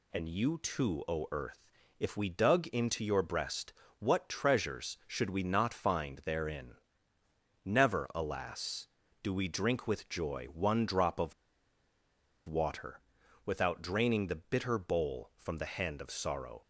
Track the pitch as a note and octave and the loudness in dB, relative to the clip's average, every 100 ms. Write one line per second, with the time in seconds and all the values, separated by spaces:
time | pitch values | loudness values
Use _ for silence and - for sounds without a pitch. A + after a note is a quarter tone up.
0 | _ F#2 E2 F2 B2+ E3 - - B2 D2+ | _ -6 -4 0 0 0 -6 0 0 0
1 | C#2+ E2 D2 D2 B1+ - _ _ _ _ | -2 -4 -2 -4 -6 -12 _ _ _ _
2 | G2+ G#2 G2+ E2+ A2+ F3 D#3+ A#2+ A#2 - | -4 -2 -4 4 6 6 2 -2 0 0
3 | G#2 G2+ E2+ E2 C#2+ - - - - _ | 2 2 2 -2 -2 -6 -10 -16 -20 _
4 | G#2+ F3+ - - C#3+ B2+ E2+ B1+ - - | 0 0 0 0 4 4 2 -6 -10 -12
5 | - - G#2 F#2+ F2+ G2 A2+ - G2+ E2+ | -10 -4 0 0 2 2 2 0 0 0
6 | C#2+ C2+ E2 D#2+ D#2 D2 B1 - _ _ | -2 -6 -4 -2 -2 -6 -10 -20 _ _
7 | _ _ _ _ _ _ F#2+ A2+ C3+ F#2+ | _ _ _ _ _ _ 0 4 6 4
8 | C2+ E2 D#2 C2+ B1+ - - - - _ | -2 -2 -2 -4 -6 -8 -8 -8 -12 _
9 | _ _ G#2 F#2+ F#2+ D#2 G#2 B2 - G2+ | _ _ -2 0 -2 0 0 0 0 -2
10 | - - D#2 C2 B1 D2+ G2+ A2+ A2 F#2 | -2 -4 -2 -4 -8 0 2 4 2 4
11 | F2 - E2 - _ _ _ _ _ _ | 4 2 -4 -4 _ _ _ _ _ _
12 | _ _ _ _ - D#2 D#2 - B1 - | _ _ _ _ -4 0 0 -2 -12 -14
13 | _ _ _ - - F#2+ F#2 E2 F2 G2+ | _ _ _ -10 -4 2 2 2 -2 2
14 | A#2+ A2 F#2+ E2 - B2+ B2 A2+ F2+ E2+ | 4 4 2 -2 -2 -2 0 -2 2 0
15 | D2+ B1+ - _ - D#2+ D#2 - F2+ C#2+ | 2 -4 -10 _ -6 -4 -6 -2 -4 -4
16 | D#2+ - D#2+ C#2 B1 A#1 | -8 -6 -4 -4 -6 -12